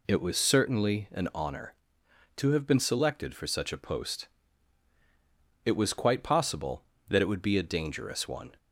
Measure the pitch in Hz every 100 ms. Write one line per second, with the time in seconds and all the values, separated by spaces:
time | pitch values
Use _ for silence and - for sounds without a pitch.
0 | - 98 87 - - 139 131 127 104 104
1 | 98 - 90 - 71 117 113 _ _ _
2 | _ _ _ - 139 147 139 131 - 123
3 | 151 - 69 - 76 - 73 71 - 67
4 | - - - _ _ _ _ _ _ _
5 | _ _ _ _ _ _ - 104 101 -
6 | 123 131 - 143 - 76 69 62 _ _
7 | - 101 95 98 101 98 85 85 78 67
8 | 52 - - 62 - - _